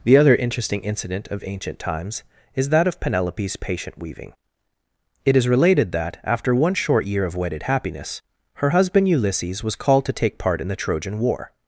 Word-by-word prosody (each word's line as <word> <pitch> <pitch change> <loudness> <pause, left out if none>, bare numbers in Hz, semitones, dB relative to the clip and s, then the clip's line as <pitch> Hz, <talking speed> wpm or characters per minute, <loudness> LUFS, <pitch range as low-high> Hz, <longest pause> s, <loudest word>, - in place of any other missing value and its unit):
The 130 +4 +8
other 145 -3 +8
interesting 120 -5 -2
incident 100 -1 -5
of 100 - -7
ancient 95 0 -7
times 90 +9 -5 0.3
is 135 0 0
that 160 +4 +4
of 180 - -2
Penelope's 90 +2 -2
patient 90 -5 -7
weaving. 80 -3 -12 0.9
It 135 - +4
is 125 -2 +4
related 130 - +4
that, 85 +1 -4
after 120 +1 0
one 160 +9 +3
short 155 - +1
year 100 -1 -1
of 90 -1 -6
wedded 85 -4 -4
happiness, - - -3 0.3
her 140 0 0
husband 185 +3 +4
Ulysses 100 - 0
was 110 -2 -2
called 135 -1 +3
to - - -2
take - - -2
part - - -1
in - - -5
the - - -3
Trojan 95 +7 -4
War. 125 +2 -2
110 Hz, 185 wpm, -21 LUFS, 95-135 Hz, 0.9 s, The